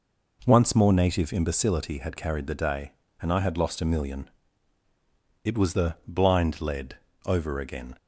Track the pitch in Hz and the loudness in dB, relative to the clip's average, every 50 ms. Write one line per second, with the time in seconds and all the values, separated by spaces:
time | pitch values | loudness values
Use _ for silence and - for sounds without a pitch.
0 | _ _ _ _ _ _ _ _ - 123 113 117 120 - - 113 104 101 95 90 | _ _ _ _ _ _ _ _ 2 4 6 6 4 4 4 4 6 6 6 6
1 | 90 90 - 95 82 - - 95 82 82 82 - - 113 90 78 - - 76 71 | 4 2 2 0 -2 -2 0 -2 -2 0 -2 0 0 0 0 -2 -2 -6 -8 -8
2 | - 87 73 - - 82 78 76 69 71 76 67 82 76 71 71 71 - _ _ | -8 -10 -10 -6 -6 -4 -4 -4 -4 -6 -6 -4 -2 -4 -4 -4 -8 -12 _ _
3 | _ _ _ _ - 82 87 95 95 95 80 85 82 - - - 87 82 85 78 | _ _ _ _ -2 0 0 0 0 -2 0 0 -2 -2 -2 -4 -2 0 0 0
4 | 71 69 67 69 71 - _ _ _ _ _ _ _ _ _ _ _ _ _ _ | -2 -4 -8 -10 -12 -12 _ _ _ _ _ _ _ _ _ _ _ _ _ _
5 | _ _ _ _ _ _ _ _ _ 104 117 110 98 87 - 95 87 82 80 _ | _ _ _ _ _ _ _ _ _ -4 0 2 0 2 2 0 0 0 -2 _
6 | _ - 85 90 95 95 92 90 85 80 73 - 80 76 71 69 65 64 - - | _ -8 0 2 4 4 4 4 2 0 -2 -2 -4 -4 -4 -6 -8 -12 -16 -20
7 | _ _ _ _ _ - 95 87 76 78 71 69 69 65 - 65 62 64 62 _ | _ _ _ _ _ -2 -2 0 0 -2 -6 -6 -6 -8 -10 -12 -12 -12 -16 _
8 | _ | _